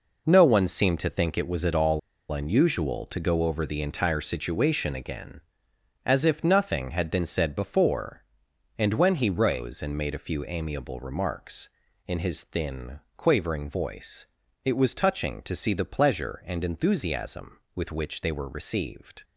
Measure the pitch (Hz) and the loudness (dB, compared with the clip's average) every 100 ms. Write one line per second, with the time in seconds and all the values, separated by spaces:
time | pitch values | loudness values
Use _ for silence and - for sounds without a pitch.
0 | _ _ - 185 160 107 92 - 98 82 | _ _ 6 8 8 8 4 4 4 2
1 | 85 - 85 82 82 87 85 80 80 78 | -2 0 0 0 -2 0 2 2 2 0
2 | _ _ - 73 73 107 165 - 73 55 | _ _ -6 -4 2 4 4 2 -2 -4
3 | 57 - 85 85 82 78 76 76 73 - | -6 -4 0 2 2 0 -4 -4 -4 -2
4 | 87 78 - 82 - 85 147 151 - 131 | 0 0 -2 -4 -4 0 0 0 -4 -6
5 | - 107 95 - _ _ _ _ _ _ | -8 -10 -12 -18 _ _ _ _ _ _
6 | - 135 160 147 165 196 - 76 65 87 | 0 2 2 2 2 2 2 -4 -2 -2
7 | 85 92 85 - 80 73 98 190 170 65 | 0 0 0 0 0 -2 -2 2 2 0
8 | - - _ _ _ _ _ - 107 110 | -6 -14 _ _ _ _ _ -2 0 4
9 | 185 170 113 87 107 65 60 60 73 73 | 2 2 0 2 2 0 -4 -6 -4 -2
10 | 76 73 - 73 - 85 80 71 65 64 | -4 -4 -4 -4 -4 -4 -4 -6 -6 -8
11 | 65 76 92 - - - - _ _ _ | -6 -4 -4 -4 -6 -6 -6 _ _ _
12 | - 87 92 - - 82 76 65 62 69 | -6 -2 0 -2 -4 -4 -4 -6 -10 -14
13 | _ - - 127 82 78 73 92 71 50 | _ -2 2 2 2 -2 -4 -4 -4 -4
14 | - - - _ _ _ 135 123 131 - | -6 -6 -8 _ _ _ -2 2 2 2
15 | 196 - 69 55 - 92 - 92 92 - | 0 0 -6 -6 -4 -2 0 0 -2 2
16 | 147 104 62 - - 87 87 82 185 190 | 2 2 -6 -8 -6 -4 -2 0 0 2
17 | 87 65 53 - 50 - _ - 85 80 | 0 -2 -4 -8 -12 -20 _ -6 -4 -4
18 | 76 - 82 71 69 71 - - 73 - | -4 -4 -4 -4 -6 -4 -2 0 -2 -8
19 | - - - | -18 -20 -20